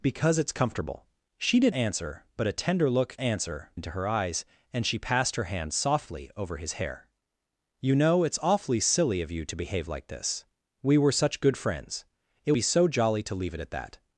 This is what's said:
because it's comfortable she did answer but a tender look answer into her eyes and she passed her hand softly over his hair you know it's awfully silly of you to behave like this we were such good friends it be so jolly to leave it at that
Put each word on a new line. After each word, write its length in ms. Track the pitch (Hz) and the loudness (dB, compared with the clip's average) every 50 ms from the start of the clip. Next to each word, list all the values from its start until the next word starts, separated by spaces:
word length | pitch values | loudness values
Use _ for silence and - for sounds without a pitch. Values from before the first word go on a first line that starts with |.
because 380 | - 135 - - - 160 165 160 | 0 -2 0 2 2 2 2 2
it's 120 | 147 - | 0 -2
comfortable 540 | - - 131 113 - - 82 67 - - _ _ _ _ _ _ _ | 0 0 0 0 0 -4 -4 -4 -8 -10 _ _ _ _ _ _ _
she 220 | _ - - - 240 | _ -2 4 4 6
did 160 | 262 247 160 | 6 6 4
answer 520 | 131 120 107 - - - 76 71 - _ _ _ | 2 0 0 -2 -4 -6 -6 -8 -10 _ _ _
but 120 | - 113 | -2 -2
a 160 | 104 - - - | 0 0 0 -2
tender 260 | 170 185 185 160 135 | 0 2 2 2 4
look 300 | 123 127 127 - - - | 4 2 0 0 -4 -4
answer 520 | - 123 110 95 - 87 78 71 - - _ | -2 -2 0 -2 -2 -6 -6 -8 -10 -12 _
into 160 | 87 82 87 | -10 -10 -6
her 180 | 80 95 92 101 | -4 -2 -2 0
eyes 380 | 113 110 95 90 82 - - _ _ _ _ _ | 0 0 0 -2 -4 -6 -10 _ _ _ _ _
and 140 | - 123 - | -4 -4 -2
she 120 | - - 104 | -2 -4 -4
passed 380 | - - 123 123 127 - - | -2 0 0 2 2 0 -2
her 80 | - 104 | -4 -4
hand 300 | 85 101 90 80 78 - | -4 -4 -4 -4 -4 -4
softly 560 | - - 139 147 147 - - 85 71 69 - - | -2 0 0 0 0 -2 -8 -12 -12 -12 -12 -8
over 220 | - 101 85 85 | -8 -6 -6 -6
his 180 | 76 - 78 - | -8 -8 -10 -6
hair 360 | - 90 71 65 - _ _ _ _ _ _ _ _ _ _ _ _ _ _ _ _ | -4 -4 -6 -6 -10 _ _ _ _ _ _ _ _ _ _ _ _ _ _ _ _
you 120 | - 131 135 | 0 2 4
know 300 | 139 147 160 170 180 175 | 4 4 4 4 4 2
it's 140 | 147 - - | 0 -2 -2
awfully 380 | - 170 202 202 - - 127 110 | 2 2 2 2 2 0 0 0
silly 400 | - - - - 170 131 98 90 | 2 2 2 2 2 2 2 0
of 100 | 82 76 | -2 -2
you 140 | 85 82 78 | -4 -6 -6
to 120 | - - | -6 -6
behave 300 | 85 87 - 104 90 76 | -6 -6 -2 -2 -4 -2
like 220 | 82 76 69 - - | -4 -8 -8 -8 -12
this 380 | - 60 - - - - - _ _ _ _ _ _ _ | -12 -8 -6 -6 -6 -6 -10 _ _ _ _ _ _ _
we 140 | - 135 147 | 2 4 4
were 160 | 147 143 143 | 6 6 4
such 300 | 131 - 151 147 - - | 4 2 0 0 0 2
good 160 | - 139 135 - | 2 2 2 2
friends 480 | - 113 87 69 - - - - - _ _ _ _ _ _ _ _ | -4 -4 -4 -4 -8 -12 -12 -14 -14 _ _ _ _ _ _ _ _
it 60 | 147 | 0
be 100 | 151 123 | 0 2
so 260 | 107 - - 170 180 | 2 2 4 4 4
jolly 340 | 175 135 123 113 113 110 107 | 4 4 2 2 2 2 0
to 140 | 107 - 101 | -2 -4 -4
leave 180 | 92 92 87 80 | -4 -4 -4 -4
it 60 | 80 | -8
at 100 | 76 - | -8 -6
that 300 | - 69 57 - - _ _ _ _ | -8 -8 -8 -10 -16 _ _ _ _